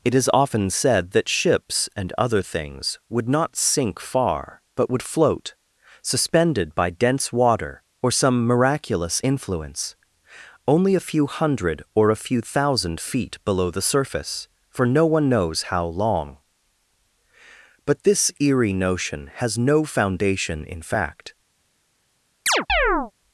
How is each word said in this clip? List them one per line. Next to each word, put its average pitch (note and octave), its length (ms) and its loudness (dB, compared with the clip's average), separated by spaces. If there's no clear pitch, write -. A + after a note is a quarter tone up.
It B2 120 2
is C3 180 2
often A2 380 2
said G2 400 0
that - 180 2
ships - 640 0
and F#2+ 220 -6
other A2+ 240 0
things C#2+ 640 -8
would A2+ 220 -4
not D3+ 260 -2
sink - 440 -2
far, F#2 640 -4
but A#2+ 140 0
would B2 140 -2
float, - 500 0
suspended C3+ 720 0
by F2+ 160 0
dense A#2+ 420 0
water A#2 520 0
or B2+ 80 2
some B2 380 2
miraculous A#2+ 760 0
influence, F2+ 760 -4
only F#3 260 4
a E3+ 60 2
few D3+ 260 0
hundred G#2 560 -2
or G#2+ 160 6
a G#2+ 120 -2
few A#2+ 180 0
thousand A2 600 -2
feet - 460 -6
below F#2 260 2
the F2 100 -6
surface, - 680 -4
for - 160 0
no C#3 220 4
one D#3 240 2
knows F2 400 0
how F2 160 0
long. E2+ 500 -2
But - 160 0
this - 360 2
eerie C3 360 2
notion F2+ 640 -2
has A2+ 220 -2
no D3 260 2
foundation G2 800 -2
in D#2+ 180 -12
fact. - 540 -6